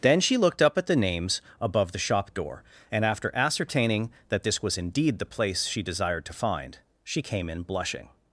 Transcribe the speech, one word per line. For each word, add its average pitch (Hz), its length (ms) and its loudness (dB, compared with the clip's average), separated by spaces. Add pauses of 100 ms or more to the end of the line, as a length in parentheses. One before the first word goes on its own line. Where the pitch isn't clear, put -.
Then 143 180 8
she 254 180 2
looked 185 240 2
up 151 160 6
at 180 100 -2
the 180 80 4
names 92 460 0 (180)
above 98 320 2
the 98 80 -6
shop 101 340 0
door, 71 300 -8 (280)
and 110 140 0
after - 300 0
ascertaining 117 760 0 (180)
that 104 160 -2
this - 180 0
was 101 140 -2
indeed 95 420 0
the 87 60 -4
place 98 420 -2
she 107 160 -4
desired 87 440 -2
to 82 60 -12
find, 73 460 -4 (240)
she - 180 -4
came 92 280 -4
in 85 140 -6
blushing. 87 460 -6 (240)